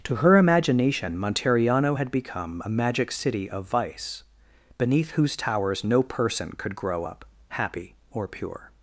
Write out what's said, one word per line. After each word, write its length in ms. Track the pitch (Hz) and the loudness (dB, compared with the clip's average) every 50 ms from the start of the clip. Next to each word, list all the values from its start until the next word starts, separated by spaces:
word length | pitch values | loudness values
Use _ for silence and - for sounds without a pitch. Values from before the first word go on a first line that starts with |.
| - | -2
To 100 | - 127 | -4 -2
her 220 | 113 135 175 190 | 4 6 6 8
imagination 760 | 196 185 175 170 170 165 - 127 123 123 139 135 - - 90 85 | 8 8 8 6 4 4 4 2 4 4 2 0 -2 -6 -6 -4
Monteriano 800 | 90 101 104 98 - - 131 123 117 117 120 123 135 143 143 147 | -4 -2 -2 -2 0 2 2 4 4 4 4 4 4 2 2 0
had 140 | 135 143 127 | -2 -2 -2
become 520 | - 131 127 - - 90 87 82 85 87 - | -2 -4 -4 -4 -8 -8 -8 -6 -8 -8 -4
a 40 | 101 | -2
magic 420 | 110 117 117 120 123 135 123 - | 0 0 0 0 0 -2 -2 -4
city 380 | - - - 143 117 101 95 - | -4 -4 -4 -2 -2 -2 -6 -4
of 160 | - 98 95 | -6 -8 -6
vice, 600 | - - 120 107 82 - - - - - - - _ _ _ _ _ _ _ _ _ - | -2 -2 -2 -2 -2 -8 -12 -12 -12 -12 -14 -18 _ _ _ _ _ _ _ _ _ -4
beneath 360 | - 127 123 135 156 160 156 | -2 0 2 2 2 0 0
whose 240 | - 160 151 143 - | 0 0 0 2 0
towers 460 | - - 123 110 104 98 98 98 - | -4 -4 -2 -2 0 0 -2 -2 -2
no 200 | - 104 120 127 | 0 2 2 2
person 500 | 131 - - - 120 110 - - 87 - - | 2 2 -2 -2 -2 0 0 -4 -8 -8 -10
could 180 | - - 107 98 | -8 -8 -8 -8
grow 300 | - - 95 87 85 | -6 -4 -4 -4 -4
up 240 | 85 82 - - - - _ _ - _ | -6 -8 -10 -14 -20 -20 _ _ -20 _
happy 460 | - - 113 - - 90 90 - - _ _ _ | -6 -6 -6 -4 -6 -10 -12 -12 -20 _ _ _
or 160 | - 113 101 | -8 -8 -8
pure. 440 | - - - 101 85 - - - - _ _ | -8 -8 -10 -10 -8 -8 -12 -16 -18 _ _